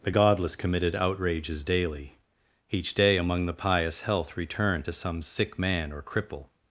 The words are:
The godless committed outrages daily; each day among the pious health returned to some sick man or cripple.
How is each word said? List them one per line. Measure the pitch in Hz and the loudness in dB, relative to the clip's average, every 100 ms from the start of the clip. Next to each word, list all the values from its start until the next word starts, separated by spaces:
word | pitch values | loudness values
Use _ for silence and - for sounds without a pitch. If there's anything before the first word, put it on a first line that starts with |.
The | - | 2
godless | 98 104 101 85 - | 6 6 6 0 -2
committed | 92 87 87 95 | -2 0 0 0
outrages | 92 95 90 82 78 78 | -2 0 -2 -2 -4 -6
daily; | 76 90 87 73 71 _ _ _ _ _ _ | 0 0 0 -6 -14 _ _ _ _ _ _
each | 98 85 | -6 -2
day | - 101 95 | 4 6 6
among | 87 90 87 | 2 0 -2
the | 82 | -2
pious | 98 90 82 - | 2 2 2 -2
health | - 98 82 - | -2 -2 -2 -6
returned | 85 - 104 85 | -6 0 0 0
to | 78 | -4
some | 85 90 85 | -6 -4 -6
sick | 80 - 110 - | -6 -4 -4 -2
man | 92 90 76 | 0 0 -2
or | 73 | -10
cripple. | - 110 104 71 69 _ _ | -4 -4 -4 -12 -14 _ _